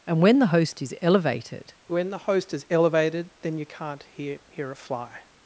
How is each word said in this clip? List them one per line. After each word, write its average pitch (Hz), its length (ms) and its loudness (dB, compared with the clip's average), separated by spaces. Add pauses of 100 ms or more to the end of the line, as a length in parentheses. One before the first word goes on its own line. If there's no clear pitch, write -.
And 165 140 2
when 226 180 8
the 254 80 4
host 165 340 2
is 139 200 -8
elevated 160 720 -2 (140)
when 175 220 -4
the 196 80 -10
host 185 360 -2
is 143 160 -8
elevated, 165 600 2 (120)
then 160 160 -6
you 151 80 -8
can't 147 380 -12
hear 143 360 -10 (100)
hear 135 220 -10
a 135 40 -12
fly. 120 340 -10 (360)